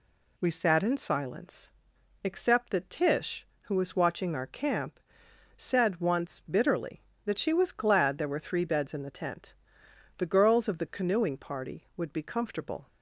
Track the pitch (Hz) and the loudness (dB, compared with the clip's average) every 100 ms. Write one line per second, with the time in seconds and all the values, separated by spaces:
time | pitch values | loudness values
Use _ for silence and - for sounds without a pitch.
0 | _ _ _ _ 175 - 170 160 202 277 | _ _ _ _ -2 0 4 4 2 -2
1 | - 143 131 - 175 - - _ _ _ | -2 -2 -2 -8 -14 -18 -20 _ _ _
2 | _ _ 190 - - 240 - 185 - - | _ _ -8 -4 2 2 2 -4 -4 0
3 | 339 160 - - _ _ - 190 185 - | 2 2 -2 -12 _ _ -4 -2 0 2
4 | 175 - 180 147 131 - 294 185 139 _ | 2 2 -4 -4 -6 -4 -2 -2 -4 _
5 | _ _ - _ _ - - 254 226 170 | _ _ -20 _ _ -14 -2 2 2 0
6 | 175 175 175 - - 180 247 156 - - | 0 0 -2 -10 -2 0 2 0 -4 -12
7 | _ _ - 202 - 330 359 - 214 196 | _ _ -6 -2 0 2 0 0 2 4
8 | 139 143 147 147 - 175 175 151 143 147 | 4 2 -4 -4 -2 -2 2 0 0 -6
9 | 139 - 151 - - _ _ _ - - | -8 -8 -8 -8 -16 _ _ _ -20 -20
10 | _ - 170 190 214 233 220 170 165 - | _ -6 2 6 6 4 2 -4 -6 -2
11 | 180 214 190 135 - 135 135 160 _ - | 0 2 0 -2 -8 -8 -6 -10 _ -8
12 | 170 156 151 233 240 - - 87 - _ | -4 -6 -4 -4 -4 -6 -6 -10 -10 _